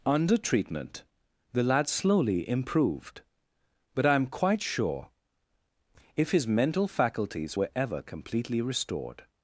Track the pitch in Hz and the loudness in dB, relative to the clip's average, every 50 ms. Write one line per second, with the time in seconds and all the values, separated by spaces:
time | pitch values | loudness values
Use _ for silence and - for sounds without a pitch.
0 | _ 135 143 151 165 170 226 226 - - - 107 90 - 82 76 65 64 - - | _ 0 2 2 2 2 2 0 2 0 0 0 0 -2 -6 -8 -8 -8 -14 -18
1 | - _ _ _ _ _ _ _ _ _ - 123 123 127 131 139 147 - - - | -18 _ _ _ _ _ _ _ _ _ -2 0 2 2 2 2 0 0 -4 0
2 | - 190 202 196 139 107 95 87 - - 123 131 131 - - 160 147 98 76 - | 2 4 4 4 4 2 0 0 0 -2 -2 -2 -2 0 2 2 2 2 0 -4
3 | - - - - _ _ _ _ _ _ _ _ _ _ _ _ _ _ _ 135 | -10 -16 -20 -20 _ _ _ _ _ _ _ _ _ _ _ _ _ _ _ 2
4 | 131 147 143 139 135 131 - - 185 185 214 208 - - - - 110 85 71 67 | 2 4 4 4 2 -2 -2 0 2 2 2 0 -2 -6 -2 -2 0 0 -2 -4
5 | 65 - _ _ _ _ _ _ _ _ _ _ _ _ _ _ _ _ _ - | -10 -16 _ _ _ _ _ _ _ _ _ _ _ _ _ _ _ _ _ -20
6 | - _ _ - 156 - - 170 127 110 107 110 127 156 160 185 202 185 - - | -20 _ _ -2 0 4 2 2 4 4 4 4 4 2 2 0 -2 -2 2 0
7 | 127 117 - - 104 - - 82 78 78 - 98 98 - _ 127 135 120 92 71 | 0 0 0 -2 -4 -4 -4 -6 -6 -4 0 -2 -2 0 _ -4 -4 -2 -4 -8
8 | - - - 82 - - - 117 120 - 120 117 117 127 127 - - - 92 76 | -8 -10 -14 -12 -8 -4 -2 -2 -2 0 -2 -2 -2 -2 -4 -6 -4 -4 -6 -6
9 | 64 60 62 - - _ _ _ | -6 -8 -12 -16 -20 _ _ _